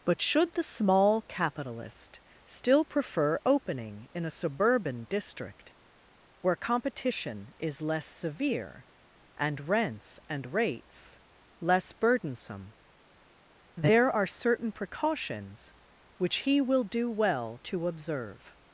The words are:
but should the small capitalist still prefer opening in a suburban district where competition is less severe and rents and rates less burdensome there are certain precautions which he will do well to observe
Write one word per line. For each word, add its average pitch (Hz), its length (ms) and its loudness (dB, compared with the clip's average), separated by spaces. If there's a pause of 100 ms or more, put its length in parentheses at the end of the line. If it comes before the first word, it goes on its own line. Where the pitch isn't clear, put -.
but - 180 2
should 339 320 2
the 339 100 0
small 202 600 4
capitalist 127 960 -6 (240)
still 277 400 4
prefer 165 640 0
opening 127 680 0
in 170 120 -4
a 156 60 -4
suburban 156 760 0
district - 720 -8 (640)
where 180 140 2
competition 196 1040 -4
is 156 220 -4
less 156 260 -2
severe 156 800 -4 (500)
and 143 300 -2
rents 170 520 -2 (100)
and 135 240 -6
rates - 680 -4 (420)
less 180 320 2
burdensome 123 840 -2 (1000)
there 220 360 6
are 202 160 2
certain 233 460 0
precautions 117 1040 -4 (440)
which 180 200 0
he 277 220 2
will 262 240 2
do 233 260 -2
well 143 540 0
to 175 240 -2
observe 151 680 -6 (180)